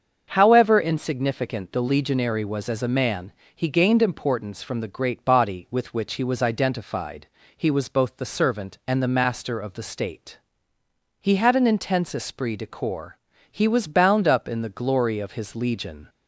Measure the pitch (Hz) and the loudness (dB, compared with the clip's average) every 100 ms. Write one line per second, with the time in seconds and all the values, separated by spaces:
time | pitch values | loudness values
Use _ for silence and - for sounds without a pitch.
0 | _ _ _ 190 208 233 214 214 160 160 | _ _ _ 4 8 8 8 4 2 -2
1 | - 131 139 - 120 110 92 127 123 139 | -4 -2 -2 -2 -6 -6 -4 -4 0 0
2 | 139 131 120 110 104 104 104 113 120 131 | 2 0 0 -2 -2 -4 -4 -4 -2 0
3 | 127 95 95 _ _ _ 165 170 185 226 | 0 -2 -8 _ _ _ -2 2 4 4
4 | 214 - 147 120 104 95 - 120 110 - | 2 0 -2 -2 -4 -12 -6 -6 -6 -4
5 | 127 113 - 127 107 92 85 127 - 117 | -4 -2 2 4 2 -4 -6 -6 -4 -6
6 | 107 - 127 127 120 110 131 123 - 101 | -4 -4 -4 0 -2 0 -2 -2 -6 -8
7 | 78 78 - _ _ _ 160 139 127 135 | -6 -12 -20 _ _ _ 0 0 0 -2
8 | 127 _ 127 - 156 104 98 - - 131 | -2 _ -10 0 -2 0 -10 -10 -2 0
9 | 127 127 127 120 - 113 104 - - - | 0 0 0 -2 -8 -6 -8 -10 -12 -6
10 | 104 - - - _ _ _ _ _ _ | -6 -6 -20 -20 _ _ _ _ _ _
11 | _ _ 196 196 233 254 247 214 - 185 | _ _ 0 4 4 4 2 2 0 -2
12 | 170 131 - - 123 107 110 - 120 87 | -2 -6 -10 -6 -6 -4 -8 -6 -6 -6
13 | 82 - _ _ _ - 214 240 165 180 | -10 -18 _ _ _ 0 2 2 2 4
14 | 185 214 170 127 - 117 113 - 127 135 | 4 4 4 2 0 -6 -6 -4 0 2
15 | 120 107 101 - 107 113 123 113 95 76 | 0 -2 -6 -8 -8 -4 -4 -2 -6 -12
16 | 78 _ | -18 _